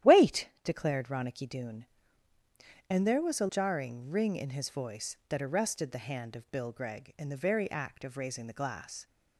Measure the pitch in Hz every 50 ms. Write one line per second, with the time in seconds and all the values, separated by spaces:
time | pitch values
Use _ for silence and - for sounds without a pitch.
0 | - 240 339 403 294 - - - - - _ _ _ - 160 - - 156 143 135
1 | 127 120 139 131 127 123 - - 135 120 - 131 123 117 110 110 120 _ _ _
2 | _ _ _ _ _ _ _ _ _ _ _ _ - - - - _ _ 185 185
3 | 196 214 240 285 330 349 302 - 208 190 - 196 190 196 185 151 135 123 120 120
4 | 123 135 160 208 220 214 185 - - 139 127 143 135 - - 143 127 117 104 117
5 | - - - _ _ _ 151 139 139 131 151 196 226 214 - - 165 131 - 123
6 | 107 127 143 127 117 113 113 120 113 _ - 135 120 120 113 - 131 113 107 -
7 | 131 - - - 151 139 143 131 143 185 214 220 196 - - 151 135 - - -
8 | - 135 123 139 131 131 127 127 113 113 110 - 143 131 110 82 - - - -
9 | - _ _ _ _ _ _